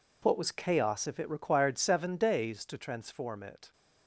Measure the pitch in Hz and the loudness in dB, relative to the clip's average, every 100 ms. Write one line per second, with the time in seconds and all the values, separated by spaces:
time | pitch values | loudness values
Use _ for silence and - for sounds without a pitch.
0 | _ _ - - 165 - - 165 107 107 | _ _ 2 2 -2 -4 0 2 2 0
1 | - - 151 151 - 147 139 131 - 175 | -6 -6 -6 -8 2 4 4 2 2 2
2 | 180 180 226 160 113 104 - 131 - 117 | 0 0 2 2 -2 -6 -10 -10 -8 -8
3 | - - 120 104 101 - - _ _ _ | -8 -8 -8 -8 -12 -16 -20 _ _ _